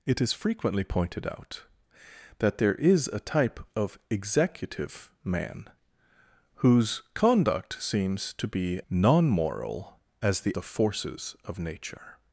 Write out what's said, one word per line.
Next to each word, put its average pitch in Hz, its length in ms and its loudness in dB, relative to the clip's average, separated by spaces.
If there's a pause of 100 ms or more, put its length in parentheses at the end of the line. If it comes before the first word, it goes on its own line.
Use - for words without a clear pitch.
It 131 140 0
is 120 140 2
frequently 101 500 0
pointed 87 440 -2
out - 380 -12 (760)
that 107 180 2
there 104 180 4
is 170 320 4
a 104 120 -6
type - 400 0 (160)
of 104 240 -4 (100)
executive - 1000 -4 (120)
man - 460 -6 (840)
whose 120 480 4 (100)
conduct 208 680 2
seems 95 520 -2
to - 140 -6
be 92 420 -2
non 131 400 4
moral 60 680 -4 (220)
as 101 200 0
the - 140 -2
the 90 80 -4
forces - 800 -4
of 90 160 -10
nature. - 580 -10 (140)